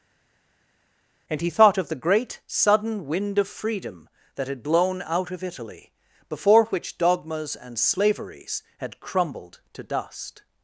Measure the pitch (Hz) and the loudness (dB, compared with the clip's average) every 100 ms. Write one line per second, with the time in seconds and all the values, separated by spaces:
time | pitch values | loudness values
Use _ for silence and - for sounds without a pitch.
0 | _ _ _ _ _ _ _ _ _ _ | _ _ _ _ _ _ _ _ _ _
1 | _ _ _ 156 170 - 220 190 160 139 | _ _ _ -4 -2 6 6 6 -4 -4
2 | 143 208 254 - _ - 208 208 226 214 | 2 2 0 -14 _ 0 4 4 2 -6
3 | 139 170 202 196 196 - 220 208 120 90 | -4 -2 0 0 -2 -4 -4 -4 -6 -12
4 | 78 _ _ - 131 135 139 165 185 185 | -20 _ _ -8 -6 -6 0 2 2 -2
5 | - 170 175 180 180 170 113 90 - _ | -2 -2 -2 -6 -8 -8 -12 -12 -20 _
6 | _ _ _ 147 202 220 220 180 - - | _ _ _ 0 6 6 6 -4 -6 0
7 | 175 180 151 156 151 - 127 117 - 175 | 2 2 -2 -6 -6 -8 -8 -2 -2 2
8 | 214 196 101 73 - - _ _ 123 - | 2 0 -6 -12 -10 -10 _ _ -10 -10
9 | - 185 170 107 87 - _ - 110 139 | -4 -2 -2 -4 -14 -20 _ -16 -6 -6
10 | - - - - _ _ | -6 -14 -14 -16 _ _